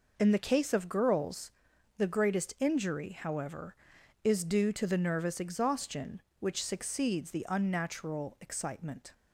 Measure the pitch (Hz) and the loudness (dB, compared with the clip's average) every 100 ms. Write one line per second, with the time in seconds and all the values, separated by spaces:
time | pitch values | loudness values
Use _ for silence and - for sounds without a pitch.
0 | _ - 208 202 - 269 285 214 180 190 | _ 4 6 6 4 2 4 0 0 2
1 | 247 180 147 - - _ _ _ _ - | 4 4 0 -8 -14 _ _ _ _ -2
2 | 190 208 208 190 - - 277 311 190 143 | 0 4 2 2 -4 0 2 2 0 -2
3 | 151 185 165 151 143 165 170 - - - | -6 -6 -4 -4 -4 -8 -12 -16 -20 -20
4 | - _ 214 208 165 202 208 214 190 185 | -20 _ 2 2 2 4 4 2 0 2
5 | 175 165 175 - 175 175 240 277 - 147 | 2 2 0 -4 -6 0 0 0 -4 -6
6 | - - _ _ 196 - - 190 - - | -8 -12 _ _ -4 -4 -4 -6 -4 0
7 | 269 175 - 165 - 190 196 180 165 - | 0 0 -2 -8 -2 0 0 0 -4 -6
8 | 160 151 143 - - - 151 131 160 131 | -6 -4 -6 -10 -10 -6 -6 -6 -10 -10
9 | - _ _ | -14 _ _